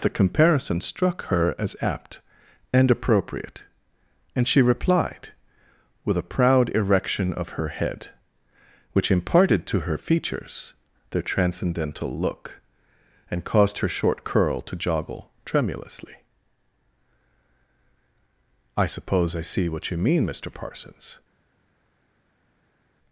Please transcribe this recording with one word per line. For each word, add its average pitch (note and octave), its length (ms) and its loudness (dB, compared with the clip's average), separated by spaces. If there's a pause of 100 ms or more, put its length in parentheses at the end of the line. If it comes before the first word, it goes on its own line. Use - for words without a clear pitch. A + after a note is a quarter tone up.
The G#2 80 0
comparison C#3 720 2
struck - 440 -2
her E2+ 340 2
as G#2+ 200 -2
apt - 420 -6 (520)
and C3 160 6
appropriate, - 760 0 (680)
and B2 120 2
she - 140 4
replied B2 680 2 (760)
with F#2 120 2
a - 160 -4
proud B2+ 420 4
erection F#2+ 580 2
of - 160 -4
her D#2+ 180 -4
head, - 400 -4 (840)
which - 180 2
imparted G#2+ 560 4
to F2+ 140 0
her D2+ 180 -2
features - 760 -2 (380)
their F2+ 100 0
transcendental F2 880 -2
look, - 500 -4 (680)
and F2 160 -4
caused G#2 340 2
her F#2 100 -2
short - 340 -2
curl D2+ 380 0
to - 160 -10
joggle D#2+ 540 -4 (140)
tremulously, - 680 -6 (2500)
"I F#2+ 100 2
suppose F2 480 0
I E2+ 60 -4
see F2 260 -2
what D#2 240 -6
you E2+ 60 -2
mean, B2 280 2
Mister - 240 -6
Parsons." - 720 -14 (1900)